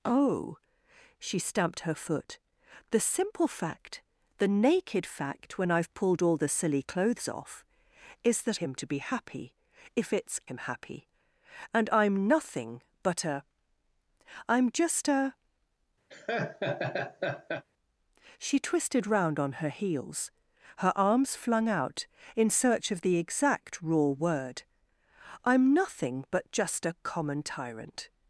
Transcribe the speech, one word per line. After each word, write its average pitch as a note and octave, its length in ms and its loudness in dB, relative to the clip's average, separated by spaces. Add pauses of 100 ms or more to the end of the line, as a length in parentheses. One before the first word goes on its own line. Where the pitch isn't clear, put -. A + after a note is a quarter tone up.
Oh" B3 540 2 (600)
she - 200 -4
stamped F3 420 0
her E3 120 -2
foot - 460 -6 (520)
"the A3+ 80 4
simple F4+ 480 0
fact, - 540 -8 (360)
the G3+ 100 2
naked G#3 580 2
fact - 520 -8
when F3+ 140 0
I've E3+ 220 2
pulled F#3 280 2
all E3+ 160 4
the D3 120 0
silly C#3+ 320 0
clothes G3 460 -2
off, - 380 -10 (580)
is A#3+ 200 2
that A3 160 -2
him C#3 220 -4
to - 100 -8
be C#3+ 120 -4
happy - 560 -8 (400)
if - 180 0
it's - 320 -4
him B2+ 140 -12
happy, - 480 -10 (680)
and A3+ 180 2
I'm G3+ 380 4
nothing B2 540 0 (200)
but F3 220 0
a C#3 200 -4 (1040)
I'm B3 220 4
just - 380 0
a" C4+ 260 2 (3000)
She - 200 0
twisted C4 480 0
round F3 320 2
on C#3 140 0
her D3+ 180 -4
heels, D3+ 600 -4 (460)
her F#3 180 2
arms A3 400 4
flung A3+ 320 0
out, F3 380 -2 (300)
in A3+ 160 4
search - 400 2
of F3+ 100 -4
the F3+ 160 4
exact - 640 0
raw D#3 280 4
word C#3 540 -2 (800)
"I'm C4 300 6
nothing C#3 560 0
but - 220 -2
just - 340 -2
a E3+ 180 0
common D3 380 -2
tyrant." - 680 -10 (180)